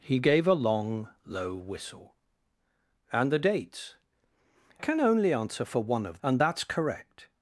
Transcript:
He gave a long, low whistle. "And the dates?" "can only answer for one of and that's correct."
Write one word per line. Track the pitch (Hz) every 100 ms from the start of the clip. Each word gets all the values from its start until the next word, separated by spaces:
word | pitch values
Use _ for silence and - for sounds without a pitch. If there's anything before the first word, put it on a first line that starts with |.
He | - 131
gave | 139 151 165
a |
long, | 175 113 110 107 110 107 _
low | - 92 92
whistle. | 92 92 90 - - 101 _ _ _ _ _ _ _ _ _ _
"And | 117 135
the | 147
dates?" | 180 196 87 - - _ _ _ _ _ _ _ _ _
"can | - 320
only | 247 226 196
answer | 131 107 -
for | 120 123
one | 107 120
of | 98 85
and | 139 127
that's | 151 170
correct." | - - 151 95 - - - _